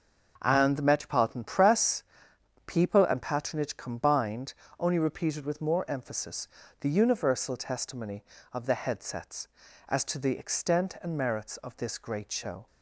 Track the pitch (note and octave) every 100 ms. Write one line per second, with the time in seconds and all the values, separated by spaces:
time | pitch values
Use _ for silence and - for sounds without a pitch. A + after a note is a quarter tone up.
0 | _ _ _ - - C#3 C#3 C#3+ C#3+ D3
1 | - C#3 A2+ B2 A2 - G3 A#3 - -
2 | _ - - _ _ _ - E3+ F3 G3+
3 | F#3+ C3 - D3 - D#3 D3 - - A#2+
4 | D3 D3 G#2+ A2+ C3+ - - - F3 F3
5 | D#3 - D#3+ D3 C#3 D3 D#3 F3 - C3+
6 | - - - - - - - _ C#3+ E3
7 | A#3+ A#3 D3 B2+ - B2 - B2+ - B2+
8 | G#2+ G2+ _ - _ B2 B2 A#2+ - A2
9 | - - - - - _ - - - C3+
10 | - C#3 C3+ B2+ - - - E3+ F#3 -
11 | F3 D#3 B2+ G#2+ G#2+ - C3 - A#2 -
12 | - G#2+ G2+ - A#2 F#2+ - _